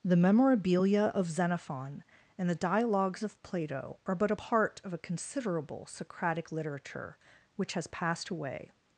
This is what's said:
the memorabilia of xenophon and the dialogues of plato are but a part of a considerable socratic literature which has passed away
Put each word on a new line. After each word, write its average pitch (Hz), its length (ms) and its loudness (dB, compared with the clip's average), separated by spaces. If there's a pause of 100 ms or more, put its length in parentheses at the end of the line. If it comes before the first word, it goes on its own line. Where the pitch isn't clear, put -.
the 180 140 6
memorabilia 196 960 6
of 180 160 0
xenophon 156 720 -4 (320)
and 180 140 0
the 175 60 2
dialogues 190 680 0
of 214 220 -8
plato 147 640 -6
are 190 80 0
but 208 160 2
a 208 40 2
part - 540 0
of 190 80 -8
a 165 60 -6
considerable 175 880 -6
socratic - 680 -6
literature 156 640 -8 (380)
which - 200 -4
has 165 140 -4
passed - 440 -4
away 151 420 -8 (260)